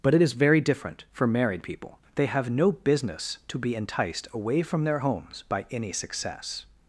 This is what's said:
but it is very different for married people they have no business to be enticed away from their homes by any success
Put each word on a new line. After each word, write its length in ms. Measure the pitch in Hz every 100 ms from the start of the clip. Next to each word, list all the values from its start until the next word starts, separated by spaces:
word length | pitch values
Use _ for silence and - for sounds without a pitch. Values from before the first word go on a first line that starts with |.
but 140 | 135
it 60 | 160
is 120 | 165
very 280 | 120 143 156
different 460 | 147 131 90 78 -
for 160 | - 123
married 380 | 117 120 90
people 360 | - 82 - - _ -
they 100 | 135
have 240 | 135 123
no 220 | 120 190
business 640 | 185 139 147 123 78 - - -
to 100 | 135
be 160 | 120
enticed 540 | 113 107 - 98 - -
away 300 | 117 104 151
from 220 | 165 165
their 160 | 151 147
homes 460 | 135 95 73 - -
by 180 | 101 -
any 220 | 123 107
success 720 | - - - 92 - - - - _